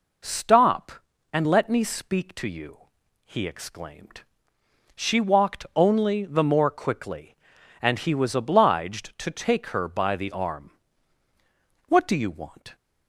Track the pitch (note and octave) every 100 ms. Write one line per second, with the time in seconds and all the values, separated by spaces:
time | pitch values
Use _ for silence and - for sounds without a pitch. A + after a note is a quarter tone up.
0 | _ _ - - - A3+ A#3 F2+ - -
1 | _ _ _ D#3 D#3 F#3+ - A#3 A3 -
2 | - F#3 - - A2+ E2 D2+ - _ _
3 | _ _ _ C3 F2+ - - - D#2+ D2+
4 | - - _ _ _ _ _ _ _ -
5 | - A3+ G3 G3 G3 - - - F#3+ A3
6 | G#3+ G#3 G3 D3 D3+ D3 D3 - - A#2
7 | - D#2 D#2 _ _ _ - - A#2+ B2
8 | E3+ C#3 C3 C3 A#2 G3 G3 E2+ F2 G#2+
9 | - - - - - A#3 - G#2 E2+ F#2+
10 | F#2+ F#2+ G2 F#2+ F2+ D2+ C#2+ _ _ _
11 | _ _ _ _ _ _ _ _ _ F4+
12 | F4+ E3 G#2 E2 D#2 - - - _ _